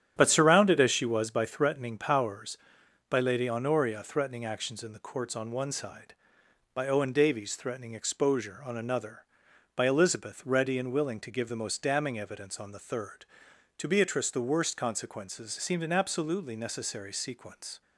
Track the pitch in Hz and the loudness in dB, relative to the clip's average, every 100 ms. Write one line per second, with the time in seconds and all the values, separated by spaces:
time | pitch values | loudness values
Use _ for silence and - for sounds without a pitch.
0 | _ - 143 - 156 180 208 151 127 - | _ 4 6 8 8 8 8 6 6 4
1 | 120 113 113 113 110 - 143 147 123 110 | 0 0 0 0 -2 2 0 0 -8 -8
2 | - 143 117 98 - - _ - _ _ | 0 2 2 -6 -14 -16 _ -20 _ _
3 | _ 131 127 123 123 117 135 156 127 107 | _ 0 2 0 0 -2 2 2 2 -2
4 | - 151 139 123 113 107 - 110 113 107 | -4 -4 -2 -6 -8 -6 -8 -8 -12 -14
5 | - 135 120 113 110 120 139 131 101 80 | -10 -6 -6 -6 -6 -4 -4 -6 -8 -14
6 | - - _ _ _ _ _ - 135 139 | -20 -20 _ _ _ _ _ -6 2 2
7 | 135 131 151 117 101 - 131 131 117 113 | 4 4 4 4 -6 -8 -8 -8 -10 -6
8 | - - 143 135 107 95 135 117 117 127 | -6 2 2 2 -2 -12 -8 -6 -2 -4
9 | 107 113 _ _ _ - _ - 127 139 | -4 -16 _ _ _ -20 _ 0 2 6
10 | 180 107 107 - 127 131 135 127 127 131 | 4 4 -6 -12 0 2 2 0 -2 -2
11 | 143 110 - 117 117 117 107 - 147 143 | -2 -6 -6 -6 -4 -4 -4 -2 0 0
12 | 147 113 101 101 98 - 101 101 - 123 | 0 -6 -8 -10 -12 -12 -12 -14 -6 -6
13 | 101 - - - - - _ - - 196 | -6 -14 -20 -20 -20 -20 _ -10 0 2
14 | 185 143 - 131 120 160 160 - 123 107 | 4 2 -2 -2 0 0 0 -2 -2 -2
15 | - 113 95 - 113 - - 175 160 175 | -8 -12 -12 -14 -10 -8 -4 -2 2 0
16 | 190 - 156 190 143 110 113 - 113 113 | 0 -2 -2 -4 -4 -8 -6 -6 -8 -8
17 | 98 - - 123 110 - - - _ | -8 -8 -8 -10 -16 -16 -16 -16 _